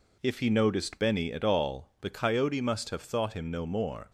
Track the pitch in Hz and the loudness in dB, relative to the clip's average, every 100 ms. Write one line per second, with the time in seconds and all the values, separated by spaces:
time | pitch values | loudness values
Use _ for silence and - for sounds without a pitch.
0 | _ _ 131 - 120 110 110 95 - - | _ _ -4 0 2 6 4 2 -4 0
1 | 110 101 82 80 107 90 71 65 - _ | 2 2 0 0 2 2 2 -4 -12 _
2 | 147 - 113 117 143 143 123 113 - 90 | -10 -2 0 2 0 0 -2 -2 -4 -8
3 | - 120 110 92 82 85 82 101 92 58 | -4 -2 -2 -4 -4 -4 -4 -2 -4 -6
4 | 55 | -12